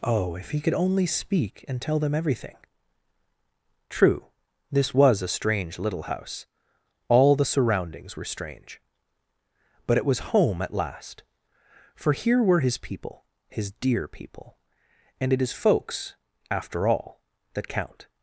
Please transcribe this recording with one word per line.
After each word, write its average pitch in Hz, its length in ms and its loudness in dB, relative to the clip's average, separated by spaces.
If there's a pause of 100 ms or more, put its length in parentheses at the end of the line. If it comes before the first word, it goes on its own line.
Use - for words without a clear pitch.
Oh, 98 320 -2
if 90 140 -10
he 147 120 -2
could 156 120 0
only 185 320 0
speak - 600 -4
and 127 120 -6
tell 156 200 -2
them 147 160 0
everything! 156 400 -2 (1300)
True, - 380 4 (440)
this 135 240 0
was 127 280 6
a 90 60 -4
strange 98 480 -4
little 92 260 -4
house; - 440 -10 (640)
all 135 260 6
the 139 100 2
surroundings 92 720 0
were 78 80 -8
strange. 69 580 -12 (1040)
But 117 100 2
it - 80 0
was - 260 -2
home 113 300 4
at - 120 -6
last! - 520 -6 (720)
For 147 160 0
here 240 280 2
were 180 200 4
his 127 160 0
people, - 480 -12 (240)
his 101 240 -6
dear 117 340 -2
people, - 500 -16 (600)
and 131 140 0
it 131 100 2
is 123 80 0
folks, - 640 0 (340)
after 95 380 -2
all, - 340 -2 (340)
that 107 120 -6
count. - 400 -6 (160)